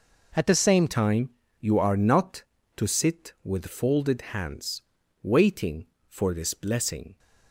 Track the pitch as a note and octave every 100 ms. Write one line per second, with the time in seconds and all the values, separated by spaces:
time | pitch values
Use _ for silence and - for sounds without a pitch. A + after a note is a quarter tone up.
0 | _ _ _ - D#3+ F3+ - F#3 D#3 -
1 | G#2+ A2 B2+ _ _ _ G#2+ G#2 G2+ G2+
2 | G#2 D3 F#3 - _ _ _ - G#2+ -
3 | D#3 E3 - _ - F#2+ - - B2 D3
4 | C#3 B2 - G#2 D#2+ D2+ - - _ _
5 | _ _ - B2+ G#3 - F#2 D#2 - _
6 | _ - F#2+ E2 D#2+ - G2 A#2 - D#2
7 | - - _ _ _